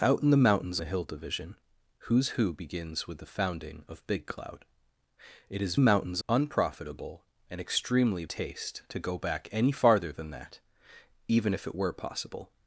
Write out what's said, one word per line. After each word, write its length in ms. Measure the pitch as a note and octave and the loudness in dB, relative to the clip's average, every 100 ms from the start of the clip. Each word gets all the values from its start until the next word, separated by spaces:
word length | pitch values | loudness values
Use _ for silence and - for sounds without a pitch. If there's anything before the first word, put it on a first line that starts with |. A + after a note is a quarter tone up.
Out 200 | A2+ C3+ | 4 4
in 80 | D3 | 6
the 60 | C#3+ | 8
mountains 440 | B2 G2+ F2+ F2+ | 8 6 0 -6
the 60 | |
Hill 180 | E2 F#2 | -2 -4
Division, 540 | E2 D2+ D#2 - E2 - _ _ _ _ | -4 -8 -6 -8 -8 -14 _ _ _ _
"Who's 260 | - A#2+ C3 | 2 2 2
Who" 240 | - G2+ | 0 -2
begins 560 | E2 D#2+ F2 E2 D#2 - | -2 -8 -8 -6 -8 -8
with 100 | D#2 | -12
the 80 | - | -10
founding 580 | - F#2+ E2+ D#2 D#2+ - | -4 -4 -4 -10 -12 -14
of 180 | D#2+ - | -16 -4
Big 200 | G2+ - | -6 -4
Cloud 380 | - - - _ _ _ _ _ _ - - _ | -10 -10 -14 _ _ _ _ _ _ -20 -20 _
it 120 | G2 | -4
is 160 | F#2+ F2 | 0 4
mountains, 440 | B2+ G2 F2 F2 - | 6 6 2 -6 0
unprofitable 960 | A#2+ D3 - E2 - D2 D2+ C#2+ D#2 _ _ _ | 0 2 0 0 -2 -12 -8 -10 -12 _ _ _
and 100 | F2+ | -10
extremely 640 | F2+ - - B2+ B2 F2+ E2+ | -4 -6 2 2 4 0 -4
taste 540 | - D#2 - - - _ | -6 -6 -6 -10 -12 _
to 100 | - | -6
go 180 | F2+ F2+ | -4 -4
back 300 | F2+ D#2 - | -4 -4 -4
any 220 | A2 B2+ | 0 0
farther 400 | C3+ A#2+ G#2+ E2+ | 6 6 6 2
than 180 | C#2+ D#2 | -8 -8
that 300 | C2 A#1+ - _ _ - - _ _ - | -10 -14 -20 _ _ -20 -20 _ _ 0
even 260 | A2+ G#2 | 2 2
if 140 | F#2+ - | -2 -4
it 80 | |
were 180 | F2+ F#2 | -2 -4
possible. 600 | - - - - G2+ F#2 _ | -2 -8 -8 -8 -10 -12 _